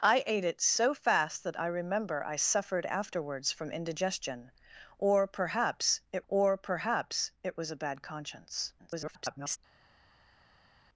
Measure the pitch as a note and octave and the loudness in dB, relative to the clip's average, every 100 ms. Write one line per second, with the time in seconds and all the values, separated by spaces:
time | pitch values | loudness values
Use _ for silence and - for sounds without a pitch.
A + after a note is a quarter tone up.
0 | G#3 B3 - G#3+ F3+ - - - A#3+ D4 | 6 4 4 0 0 2 0 4 2 2
1 | A#3+ F#3 D#3 - F3+ - E3+ F3 F3 G3+ | 2 4 2 -2 -6 -2 -2 -2 0 -2
2 | G#3 D3 - D3+ - G#3 G3 F3+ - F#3 | 0 -2 -2 0 2 0 0 -2 0 -2
3 | G#3 F3+ D3 C#3 C#3 - D#3 E3 E3 D#3 | -2 -4 -4 -4 -4 -4 -6 -4 -6 -2
4 | F#3 - - B2 B2 _ - - - - | -2 -2 -6 -8 -12 _ -20 -20 -20 0
5 | G3+ G3+ G3 - E3+ G#3 D#3 - - - | 4 4 4 0 -2 2 0 2 0 0
6 | _ F#3 - G3 G3 G3 - E3+ C#3 E3+ | _ -6 0 4 4 2 0 -2 0 0
7 | - - - _ F#3 E3 D#3+ D3 D3 C#3 | -2 -4 -6 _ -6 -4 -6 -4 -4 -4
8 | - D#3 D3 A2+ - - - _ - E3 | -8 -8 -8 -12 -10 -8 -8 _ -10 -8
9 | F3 - - - C#3 - _ _ _ _ | -8 -8 -8 -6 -6 -8 _ _ _ _
10 | _ _ _ _ _ _ _ _ _ | _ _ _ _ _ _ _ _ _